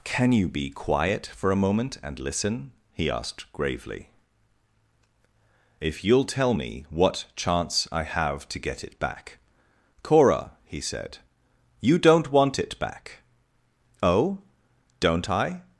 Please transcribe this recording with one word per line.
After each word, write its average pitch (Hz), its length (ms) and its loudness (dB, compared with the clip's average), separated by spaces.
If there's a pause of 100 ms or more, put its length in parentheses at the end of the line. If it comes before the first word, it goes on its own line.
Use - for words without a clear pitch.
"Can 127 280 0
you 104 160 4
be 69 220 -4
quiet 80 680 -2
for 95 160 0
a 98 40 2
moment 104 480 0
and 69 160 -10
listen?" 104 520 -6 (220)
he 78 160 -2
asked - 440 -8
gravely. 64 560 -6 (1700)
"If 78 240 -4
you'll 120 200 4
tell 127 300 0
me 65 380 -4
what 87 360 0 (100)
chance 87 560 -2
I 82 120 -4
have 76 460 -4
to - 80 -10
get 64 260 -8
it - 140 -18
back." - 400 -8 (640)
"Cora," 135 500 4 (140)
he - 140 -10
said, - 380 -10 (600)
"you 156 180 4
don't 160 340 6
want 139 260 4
it - 220 -4
back." - 400 -8 (800)
"Oh? 123 360 2 (640)
Don't 87 300 2
I?" 143 320 -2 (180)